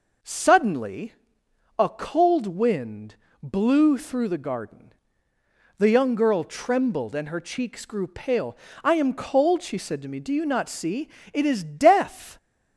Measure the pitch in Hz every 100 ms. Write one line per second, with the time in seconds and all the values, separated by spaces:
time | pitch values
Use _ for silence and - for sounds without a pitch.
0 | _ _ - - - 370 240 143 107 98
1 | 220 _ _ _ _ _ _ - 190 -
2 | - 302 349 339 208 170 240 165 117 107
3 | 107 - _ _ 139 196 226 277 311 254
4 | - 247 226 170 135 123 107 - - _
5 | _ _ _ _ _ _ _ _ 214 233
6 | 269 220 226 196 147 - - 254 262 156
7 | 113 147 151 170 - - 247 - - 208
8 | 175 - - 240 123 - - - 285 330
9 | 269 - - 269 302 359 - 190 - 147
10 | 139 139 139 285 320 247 160 - 165 226
11 | 302 - - 285 294 233 160 147 311 381
12 | - - - - _ _ _